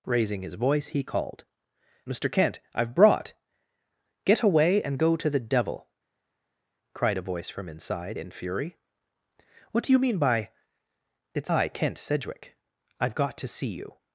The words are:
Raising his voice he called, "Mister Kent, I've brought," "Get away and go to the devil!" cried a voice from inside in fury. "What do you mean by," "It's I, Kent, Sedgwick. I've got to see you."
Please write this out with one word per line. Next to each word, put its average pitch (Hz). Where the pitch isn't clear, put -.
Raising 104
his 87
voice 139
he 139
called, -
"Mister 127
Kent, 160
I've 120
brought," 190
"Get 202
away 180
and 139
go 165
to 160
the 143
devil!" 117
cried 104
a 90
voice 87
from 92
inside 87
in 90
fury. 98
"What 240
do 262
you 262
mean 247
by," 120
"It's 151
I, 127
Kent, -
Sedgwick. -
I've 120
got 139
to 127
see 110
you." -